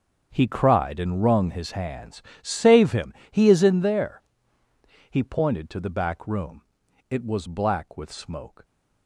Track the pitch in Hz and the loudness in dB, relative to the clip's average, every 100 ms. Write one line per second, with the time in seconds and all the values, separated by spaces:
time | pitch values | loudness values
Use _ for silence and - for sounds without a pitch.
0 | _ _ _ - 123 - 135 110 67 76 | _ _ _ -2 -2 2 4 4 0 -6
1 | 90 90 113 113 90 87 82 101 87 65 | -4 0 2 2 0 -4 -10 -8 -8 -10
2 | - - - - - - 226 233 175 113 | -18 -20 -20 -18 -12 0 6 6 6 0
3 | 78 - - - 214 180 196 185 196 214 | -6 -14 -8 2 6 6 6 2 0 -2
4 | 143 - _ _ _ _ _ _ _ _ | -6 -10 _ _ _ _ _ _ _ _
5 | _ 135 120 - 156 92 78 95 92 87 | _ -4 -4 -2 -2 -2 -8 -8 -6 -4
6 | 87 85 - 107 82 78 _ _ _ _ | -4 -4 -6 -6 -6 -12 _ _ _ _
7 | _ 127 117 107 90 82 104 90 - - | _ -6 -4 -6 -6 -4 -2 -2 -6 -14
8 | 78 - - 82 - _ _ _ _ _ | -14 -14 -12 -12 -14 _ _ _ _ _